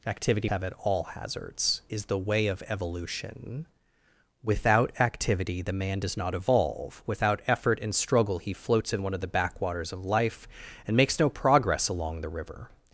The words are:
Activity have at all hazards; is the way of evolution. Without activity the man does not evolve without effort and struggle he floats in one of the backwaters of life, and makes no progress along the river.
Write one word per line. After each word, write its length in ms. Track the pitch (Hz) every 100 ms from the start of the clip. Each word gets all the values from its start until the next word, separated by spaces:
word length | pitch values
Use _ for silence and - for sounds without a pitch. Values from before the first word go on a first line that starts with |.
| -
Activity 420 | - - 110 110
have 140 | 98
at 100 | 92 -
all 240 | 104 92 85
hazards; 680 | - - - - - - - _
is 180 | 107 -
the 120 | 98
way 280 | 95 107 104
of 160 | 95 -
evolution. 960 | 101 85 87 85 - - - - 123 160 _ _ _ _ _ _ _
Without 480 | 107 101 120 110 123 -
activity 640 | 120 - - 95 90 90
the 100 | 87
man 260 | 98 95 98
does 160 | 95
not 200 | - 92
evolve 680 | 90 107 123 78 - - - -
without 340 | 107 107 104 -
effort 320 | 120 120 110
and 140 | 110
struggle 440 | - - 123 104 90
he 140 | -
floats 400 | 92 - 113 -
in 100 | 104
one 120 | 95
of 80 | 95
the 40 | 92
backwaters 680 | 92 87 - 92 87 82
of 100 | 92
life, 420 | 95 110 117 - - - - - -
and 80 |
makes 240 | 113 135 -
no 120 | 147
progress 580 | - 135 143 107 73 -
along 320 | 90 80 80
the 80 | 80
river. 400 | 80 73 - - - _